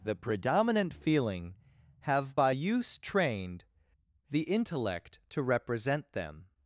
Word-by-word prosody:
The 105 +1 -2
predominant 175 - +2
feeling 105 - 0 0.5
have 135 -2 0
by 135 -2 +5
use 200 - 0
trained 100 - -1 0.6
the 150 +2 +1
intellect 155 - -2
to 155 - -2
represent 130 +2 0
them. 80 -1 -8
135 Hz, 110 wpm, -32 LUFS, 100-160 Hz, 0.6 s, by